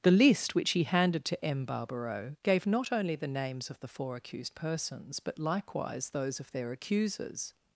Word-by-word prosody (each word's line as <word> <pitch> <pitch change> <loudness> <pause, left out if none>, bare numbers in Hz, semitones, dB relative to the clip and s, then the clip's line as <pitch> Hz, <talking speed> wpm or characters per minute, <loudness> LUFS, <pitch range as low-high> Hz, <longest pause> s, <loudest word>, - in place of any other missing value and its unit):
The 180 - +9
list, 235 +4 +8
which 175 - +4
he 175 - +4
handed 175 -2 +3
to - - -2
M. 140 -3 -1
Barbaro, 120 +1 -5
gave 190 -2 +4
not 235 +5 +2
only 200 -9 +1
the 155 - -5
names 130 -2 -4
of - - -12
the 130 - -9
four 130 0 -6
accused 125 0 -9
persons, 155 -4 -4
but - - -7
likewise 160 -4 -3
those 135 -2 -3
of 140 - -13
their 125 -3 -4
accusers. 205 +10 -2
150 Hz, 185 wpm, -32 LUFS, 130-185 Hz, -, The